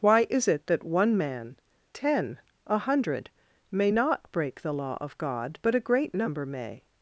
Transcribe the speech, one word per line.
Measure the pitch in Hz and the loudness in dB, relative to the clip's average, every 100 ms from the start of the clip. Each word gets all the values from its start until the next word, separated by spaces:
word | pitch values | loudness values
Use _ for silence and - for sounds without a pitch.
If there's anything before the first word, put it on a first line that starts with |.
Why | 208 220 233 | 6 6 4
is | 262 214 | 2 2
it | 147 - | 0 0
that | 165 | -2
one | 165 170 220 208 | 0 2 2 2
man, | 147 127 117 135 _ _ _ | 0 -4 -10 -16 _ _ _
ten, | - 277 285 123 117 _ _ - | -4 0 0 -2 -8 _ _ -4
a | 208 | -2
hundred, | 226 285 190 131 - _ _ _ _ | 0 0 0 -4 -6 _ _ _ _
may | 190 202 | 0 2
not | 214 277 320 - | 2 2 -2 -2
break | 175 143 - | -4 -4 -4
the | 160 | -4
law | 143 139 127 | -4 -4 -6
of | 143 - | -8 -6
God, | 151 123 123 160 | -4 -4 -6 -2
but | 226 | 0
a | 240 | 0
great | 240 247 302 | 2 0 0
number | 185 226 147 | -2 -4 -4
may?" | 139 135 113 104 _ _ | -6 -8 -8 -12 _ _